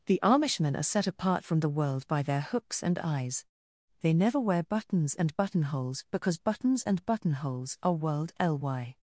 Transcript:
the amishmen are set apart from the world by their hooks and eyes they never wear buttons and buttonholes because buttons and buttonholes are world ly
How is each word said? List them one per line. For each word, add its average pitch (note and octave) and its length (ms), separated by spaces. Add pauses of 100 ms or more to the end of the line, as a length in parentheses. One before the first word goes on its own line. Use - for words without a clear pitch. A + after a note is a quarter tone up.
the F#3+ 160
amishmen G#3 520
are - 80
set G3+ 220
apart F#3 380
from D#3+ 160
the D#3 100
world C#3+ 380
by D3 160
their C#3+ 180
hooks - 400
and F3 180
eyes C3+ 460 (560)
they E3 120
never G#3+ 260
wear F#3+ 240
buttons F3+ 500
and D#3+ 240
buttonholes C#3+ 720
because F#3 280
buttons B3+ 460
and G3 200
buttonholes C#3 800
are F3+ 100
world D#3 480
ly C3+ 560 (180)